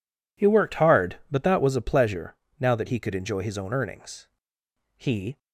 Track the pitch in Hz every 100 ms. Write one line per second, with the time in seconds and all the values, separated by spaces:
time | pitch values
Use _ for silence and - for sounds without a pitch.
0 | _ _ _ _ 202 214 170 - 160 131
1 | 90 - - 139 185 190 135 131 - 147
2 | 113 92 80 _ _ _ 127 117 107 120
3 | 110 95 92 98 104 101 95 135 107 -
4 | - - _ _ _ _ _ _ _ _
5 | - 107 95 - _